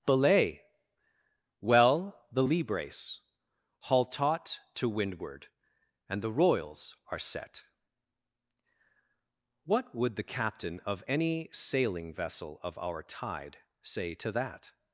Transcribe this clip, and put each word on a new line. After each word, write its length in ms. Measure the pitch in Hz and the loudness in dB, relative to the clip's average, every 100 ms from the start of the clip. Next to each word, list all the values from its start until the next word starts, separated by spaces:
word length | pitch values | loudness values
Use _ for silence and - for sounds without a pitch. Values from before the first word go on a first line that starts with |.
belay! 580 | - 131 139 196 98 71 _ _ _ _ _ _ _ _ _ _ | 4 6 6 6 4 -2 _ _ _ _ _ _ _ _ _ _
Well 640 | 104 120 120 151 196 - _ | 6 8 8 6 -2 -12 _
the 120 | 120 | 0
lee 200 | 131 170 | 2 2
brace; 580 | 120 95 71 - - - _ _ _ _ _ _ | 0 -4 -4 -10 -12 -14 _ _ _ _ _ _
haul 260 | - 131 123 | 2 2 2
taut 540 | - 143 165 - - _ - | 0 0 0 -6 -14 _ -2
to 120 | 123 | -2
windward!" 600 | 107 98 87 80 69 - _ _ _ _ _ _ | 0 -2 -4 -10 -10 -20 _ _ _ _ _ _
and 140 | 101 | -4
the 100 | 110 | -2
royals 640 | 113 180 110 78 76 - - - | 2 4 4 -2 -10 -14 -16 -8
are 80 | 82 | -6
set. 440 | - - - - _ _ _ _ _ _ _ _ _ _ _ _ _ _ _ _ _ _ _ _ | -6 -8 -10 -18 _ _ _ _ _ _ _ _ _ _ _ _ _ _ _ _ _ _ _ _
What 300 | 151 226 - | 0 0 0
would 220 | 120 123 107 | -2 -2 -2
the 80 | |
captain 560 | - - 110 - 85 87 - | -6 -2 -2 -2 -8 -6 -4
of 180 | 98 - | -6 -2
any 420 | 143 165 165 160 | 0 0 -2 -6
sailing 600 | - - 135 120 87 82 | -8 -2 0 0 0 -6
vessel 460 | 78 82 - 80 76 | -6 -6 -6 -10 -8
of 140 | 87 - | -10 -6
our 260 | 90 82 | -6 -6
tide 540 | - - 117 82 71 - _ _ | -10 -8 -6 -6 -10 -18 _ _
say 320 | - - 87 82 | -8 -6 -4 -4
to 160 | 113 | -4
that? 420 | 110 131 - - _ _ | -4 -6 -10 -20 _ _